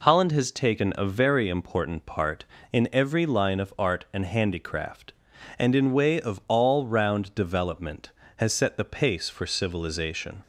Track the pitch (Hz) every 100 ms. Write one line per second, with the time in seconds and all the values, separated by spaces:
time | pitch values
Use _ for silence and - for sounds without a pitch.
0 | 147 170 180 151 123 - 127 110 98 -
1 | 101 101 131 139 101 87 - 92 82 80
2 | - - 78 78 - - - 127 117 131
3 | 139 165 165 113 98 95 98 - 95 90
4 | - 101 92 113 107 87 - 76 76 -
5 | - _ _ - - - 123 135 135 131
6 | 147 165 117 95 - 113 123 143 123 110
7 | 104 104 98 - 87 90 87 80 82 -
8 | - _ - - 110 - 131 - - -
9 | 143 82 - - 87 - 95 87 82 80
10 | 80 78 - 95